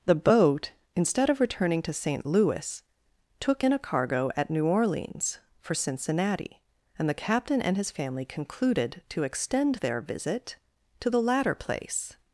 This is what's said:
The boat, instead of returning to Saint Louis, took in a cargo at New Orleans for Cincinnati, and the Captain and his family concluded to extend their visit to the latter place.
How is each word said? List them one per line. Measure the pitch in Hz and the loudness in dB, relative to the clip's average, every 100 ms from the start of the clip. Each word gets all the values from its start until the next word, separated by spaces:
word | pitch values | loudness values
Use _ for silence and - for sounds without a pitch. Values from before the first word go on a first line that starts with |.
The | - | 4
boat, | 160 - 233 160 143 - _ _ | 4 6 8 6 4 -6 _ _
instead | - 170 - 277 | -2 0 2 2
of | 277 | 2
returning | 240 - 180 165 | 0 0 0 0
to | 165 | -2
Saint | 151 160 139 | -4 -4 -4
Louis, | - 185 190 95 - - _ _ _ _ _ _ | 0 2 2 0 -8 -12 _ _ _ _ _ _
took | - 277 | -2 2
in | 262 | 2
a | 277 | 0
cargo | - 135 127 127 131 - | 0 -2 0 0 0 -2
at | 147 | -2
New | 160 | 0
Orleans | 156 196 226 143 - - - - _ _ | 2 2 2 0 -6 -6 -6 -8 _ _
for | - | -6
Cincinnati, | 160 - 135 - 156 196 196 - - _ _ _ - | -4 -4 -4 -2 0 0 -2 -6 -14 _ _ _ -4
and | 156 | -2
the | |
Captain | 147 - 226 - 277 | -2 0 0 2 0
and | 180 | 2
his | 190 202 | 0 -2
family | - 135 131 | -4 -4 -4
concluded | 131 - 147 - 254 220 120 - _ | -6 -8 -8 0 2 2 0 -4 _
to | - | -4
extend | - - - 254 285 | -4 -4 -2 0 2
their | 247 127 120 | 0 -2 -2
visit | 147 - 147 220 - - _ _ _ _ | -6 -6 -4 -4 -8 -18 _ _ _ _
to | 247 | 0
the | 240 | 2
latter | 233 262 254 | 2 2 0
place. | 143 - - - - - - _ | -4 -4 -6 -4 -8 -8 -16 _